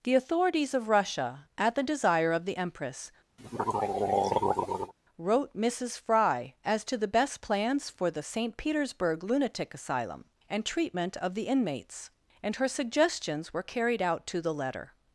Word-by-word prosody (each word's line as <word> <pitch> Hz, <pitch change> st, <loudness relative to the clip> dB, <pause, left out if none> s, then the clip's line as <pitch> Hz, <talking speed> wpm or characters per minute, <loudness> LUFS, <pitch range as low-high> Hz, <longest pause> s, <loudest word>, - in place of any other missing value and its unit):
The 255 Hz, +1 st, +3 dB
authorities 320 Hz, +1 st, +3 dB
of 245 Hz, -4 st, 0 dB
Russia, 195 Hz, -, +2 dB
at 225 Hz, +3 st, +3 dB
the 280 Hz, -, +2 dB
desire 170 Hz, -, +3 dB
of 165 Hz, +1 st, 0 dB
the 195 Hz, -2 st, -3 dB
Empress, 180 Hz, -2 st, -6 dB, 2.1 s
wrote 225 Hz, +11 st, +2 dB
Missus 240 Hz, +3 st, -1 dB
Fry 135 Hz, -, +3 dB
as 215 Hz, +1 st, 0 dB
to 255 Hz, -, -2 dB
the 215 Hz, -3 st, -1 dB
best 235 Hz, +6 st, +2 dB
plans 235 Hz, +7 st, 0 dB
for 175 Hz, -2 st, -1 dB
the 150 Hz, -1 st, -6 dB
Saint 225 Hz, +6 st, -4 dB
Petersburg 245 Hz, -, -1 dB
lunatic 250 Hz, +4 st, 0 dB
asylum -, -, -5 dB, 0.2 s
and 210 Hz, +2 st, -3 dB
treatment 190 Hz, -, -1 dB
of 180 Hz, 0 st, -3 dB
the 220 Hz, +1 st, -4 dB
inmates, 260 Hz, 0 st, -1 dB, 0.3 s
and 210 Hz, +1 st, -2 dB
her 265 Hz, 0 st, +2 dB
suggestions 245 Hz, -, +1 dB
were 170 Hz, -, -2 dB
carried 235 Hz, -1 st, 0 dB
out 170 Hz, -2 st, 0 dB
to 175 Hz, -2 st, -3 dB
the 165 Hz, -1 st, 0 dB
letter. 135 Hz, -4 st, -6 dB
220 Hz, 150 wpm, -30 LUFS, 175-260 Hz, 2.1 s, The